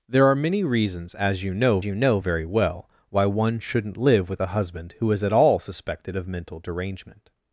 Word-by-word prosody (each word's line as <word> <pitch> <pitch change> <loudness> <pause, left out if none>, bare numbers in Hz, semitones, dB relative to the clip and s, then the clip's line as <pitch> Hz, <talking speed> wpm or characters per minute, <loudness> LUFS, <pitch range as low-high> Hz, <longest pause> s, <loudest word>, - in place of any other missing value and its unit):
There 135 +3 +6
are 135 - +6
many 165 +8 0
reasons, 105 - -1
as 100 -2 -1
you 95 -1 -4
know 110 0 +3
you 100 - -4
know 115 0 +3
very 85 -4 -2
well, 105 +5 -1 0.2
why 100 0 +3
one 110 +3 0
shouldn't 105 -3 -4
live 115 -8 +4
with 95 -1 -5
a 95 - 0
husband 85 -3 -5
who 115 -2 0
is 105 0 -1
at 100 - 0
all - - +6
suspected 95 0 -8
of 95 -1 -5
mental 85 -3 -9
derangement. 90 +2 -9
100 Hz, 205 wpm, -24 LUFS, 90-115 Hz, 0.2 s, There